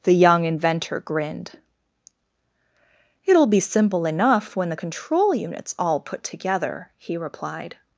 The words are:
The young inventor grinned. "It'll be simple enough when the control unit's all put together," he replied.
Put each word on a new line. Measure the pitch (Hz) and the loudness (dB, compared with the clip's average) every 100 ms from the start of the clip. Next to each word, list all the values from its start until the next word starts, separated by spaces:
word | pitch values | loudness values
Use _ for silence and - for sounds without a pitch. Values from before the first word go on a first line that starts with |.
The | - | 4
young | 180 175 170 | 6 6 6
inventor | 165 160 170 165 - - | 0 0 -2 -2 -6 -10
grinned. | - 156 151 - - - _ _ _ _ _ _ _ _ _ _ _ _ _ _ _ _ | -6 -6 -6 -10 -14 -20 _ _ _ _ _ _ _ _ _ _ _ _ _ _ _ _
"It'll | - 359 | 4 6
be | 262 202 | 6 4
simple | - 214 214 185 | 2 2 2 0
enough | 165 156 240 220 214 | -2 0 2 2 0
when | 190 175 | -6 -4
the | |
control | 160 170 - - 320 415 | -6 -8 -10 -2 2 2
unit's | 262 170 - - - | 0 -4 -10 -12 -4
all | 170 147 | -2 -2
put | - - | -4 -12
together," | - 160 185 190 156 147 180 _ | -10 -8 -4 -2 -4 -8 -14 _
he | - 170 | -10 -8
replied. | 160 - 156 156 160 - _ | -8 -10 -10 -10 -14 -18 _